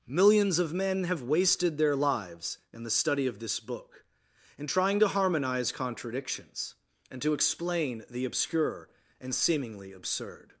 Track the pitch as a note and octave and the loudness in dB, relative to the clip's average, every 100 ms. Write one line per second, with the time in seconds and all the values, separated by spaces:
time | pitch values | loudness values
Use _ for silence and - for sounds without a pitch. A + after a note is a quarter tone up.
0 | - D3 G3+ G#3+ G3+ E3 E3 F3 F#3+ F#3+ | -2 6 6 8 4 2 0 0 0 0
1 | F3 E3+ B2 D#3+ F#3 - F3 D3 D3+ C#3 | 0 -2 2 2 4 2 0 2 2 4
2 | C#3+ B2 F#2 E2+ - - _ A#2 A#2 - | 2 2 -4 -10 -10 -10 _ -10 -2 0
3 | D#3 C#3+ C3 G#2+ A2 - A2+ A#2 - - | 2 2 0 -2 -6 -6 -4 -8 -8 -20
4 | _ _ _ _ - - D3 F#3 F#3+ G3+ | _ _ _ _ -20 -10 -2 2 2 2
5 | G3+ F#3 F#3+ D#3+ C3 B2+ A#2+ - B2+ A#2 | 0 0 2 2 0 -2 -2 -2 -4 -4
6 | A#2+ B2 C#3+ - E2+ - - - _ _ | -6 -6 -6 -10 -10 -10 -10 -12 _ _
7 | _ C3 D3 D3 - - E3+ F3 C#3+ A2+ | _ -2 0 2 0 0 -2 0 0 -4
8 | - A#2+ B2+ - - D#3+ C#3+ F#2 E2 _ | -6 -4 -2 -2 0 2 0 -2 -12 _
9 | _ _ C3 B2 - D#3 A#2+ G#2 G2 F#2+ | _ _ -6 -2 0 0 -2 -8 -12 -10
10 | - - A2 E2+ - _ | -6 -6 -6 -10 -18 _